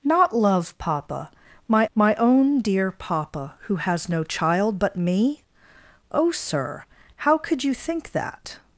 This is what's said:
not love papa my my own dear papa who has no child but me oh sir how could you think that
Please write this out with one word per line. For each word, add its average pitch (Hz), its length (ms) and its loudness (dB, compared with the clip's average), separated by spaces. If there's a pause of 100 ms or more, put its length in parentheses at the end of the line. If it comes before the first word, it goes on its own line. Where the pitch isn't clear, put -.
not 320 320 2
love 196 420 2
papa 143 520 -6 (380)
my 220 260 2
my 214 200 4
own 262 460 4
dear 190 300 0
papa 151 720 -6
who 196 160 -4
has 170 320 -4
no 165 140 -2
child 180 560 -2
but - 180 -2
me 190 440 0 (720)
oh 339 180 2
sir - 540 -6 (320)
how 302 220 2
could 302 260 -4
you 269 100 0
think - 380 -8
that - 460 -8 (200)